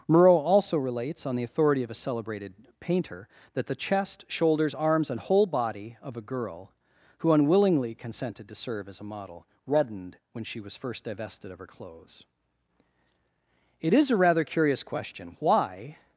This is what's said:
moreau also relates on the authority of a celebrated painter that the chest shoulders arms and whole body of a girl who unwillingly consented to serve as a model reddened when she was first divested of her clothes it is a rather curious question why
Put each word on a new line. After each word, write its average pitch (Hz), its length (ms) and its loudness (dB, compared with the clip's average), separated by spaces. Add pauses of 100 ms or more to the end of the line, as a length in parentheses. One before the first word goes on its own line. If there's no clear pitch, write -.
moreau 175 300 8
also 170 400 2
relates 131 480 -4
on 127 100 -2
the 123 80 -2
authority 143 400 2
of 113 80 -6
a 113 40 -10
celebrated 107 600 -6 (240)
painter 165 480 -4 (260)
that 127 140 -4
the 135 80 -4
chest - 520 -4
shoulders 156 460 0
arms 156 360 0
and 120 100 -4
whole 196 260 4
body 117 560 -4
of 123 160 -10
a 117 40 -8
girl 101 500 -8 (480)
who 165 120 2
unwillingly 151 640 4
consented 113 560 -10
to 110 60 -14
serve 104 320 -6
as 95 120 -14
a 107 60 -12
model 98 400 -12 (220)
reddened 113 500 -2 (140)
when 110 120 -10
she - 160 -10
was 101 160 -14
first - 280 -10
divested 104 460 -12
of 90 80 -14
her 90 80 -16
clothes 87 580 -20 (1600)
it 165 120 0
is 269 180 4
a 240 60 4
rather 170 280 4
curious 143 380 0
question 95 580 -12
why 147 580 -2 (180)